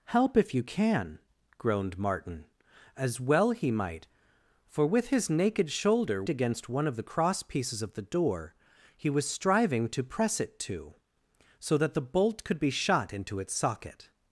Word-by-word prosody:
"Help 250 +2 +3
if 215 -9 +5
you 125 -2 +1
can," 170 - 0 0.4
groaned 100 -5 -1
Martin, 90 -5 -4 0.5
as 130 -2 -2
well 150 - +4
he 205 - -1
might, 95 -8 -3 0.6
for 150 -1 +1
with 240 +6 +2
his 250 -9 +2
naked 190 +1 +2
shoulder 205 - +2
against 120 -2 -1
one 140 +5 -1
of 125 - -2
the 110 - -5
cross 170 +3 0
pieces 125 -6 -3
of 110 -2 -6
the 110 - -8
door 90 - -2 0.4
he 150 - -1
was 145 0 +1
striving 190 - +2
to 125 +4 -3
press 220 - 0
it - - -5
to - - -8 0.7
so 155 - +2
that 155 0 +1
the 160 - 0
bolt 195 - +1
could - - -2
be 145 -3 +2
shot 135 -5 +2
into 100 0 -7
its 95 - -5
socket. - - -3
140 Hz, 170 wpm, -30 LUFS, -, 0.7 s, if